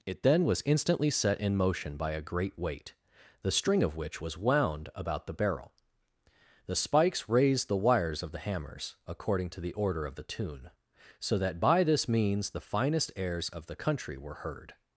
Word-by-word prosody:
It 95 - -7
then 155 +7 +6
was - - +2
instantly 150 +1 +3
set 100 -7 +2
in 100 -1 +1
motion 90 -6 0
by 80 0 -2
a 80 0 -4
great 90 +5 -4
weight, - - -6 0.5
the 95 - -1
string 195 - +4
of 80 -3 -1
which 80 -1 -7
was 80 0 -6
wound 115 - +2
about - - -5
the - - -7
barrel. - - -2 0.9
The - - -4
spikes 160 -4 +3
raised 130 +2 +4
the 100 - +1
wires 95 -8 +3
of 85 -3 -8
the - - -8
hammers, 95 -7 -6
according 90 -3 -2
to 90 - -11
the 85 0 -6
order 95 -7 -1
of 70 - -10
the - - -11
tune, 70 -4 -8 0.5
so - - 0
that 95 -3 -2
by 170 - +6
this 155 -5 +3
means 105 -3 +1
the - - -7
finest 140 +9 0
airs 90 -3 -2
of 85 -2 -12
the - - -10
country 130 - -3
were 70 +1 -11
heard. - - -10
100 Hz, 190 wpm, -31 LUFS, 80-130 Hz, 0.9 s, then